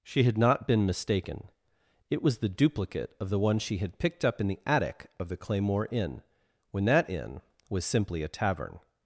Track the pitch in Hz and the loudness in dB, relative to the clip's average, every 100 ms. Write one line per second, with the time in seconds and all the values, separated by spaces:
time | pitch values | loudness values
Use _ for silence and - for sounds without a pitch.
0 | - 143 123 110 117 143 - 110 98 90 | -2 4 4 6 4 4 2 4 4 0
1 | - 98 85 71 - _ _ _ _ _ | 0 -2 -2 -12 -14 _ _ _ _ _
2 | _ 147 156 113 104 92 147 - 95 80 | _ 0 0 0 -4 2 2 2 -4 -4
3 | 60 _ 95 101 107 110 - 98 98 - | -8 _ -2 0 2 2 0 -4 -4 -2
4 | - - 131 - 98 95 - 147 82 - | -4 0 -2 0 -2 -2 -2 0 0 -6
5 | - - 87 90 - 101 101 101 107 120 | -20 -10 -8 -8 -4 -2 0 0 -2 -4
6 | 87 60 _ _ _ _ _ 98 101 151 | -4 -6 _ _ _ _ _ -2 2 2
7 | - 87 57 101 _ _ _ 95 - 117 | 2 -8 -8 -14 _ _ _ -6 -2 -2
8 | 101 85 78 - 104 85 62 - _ _ | 0 -4 -6 -2 -2 -2 -8 -12 _ _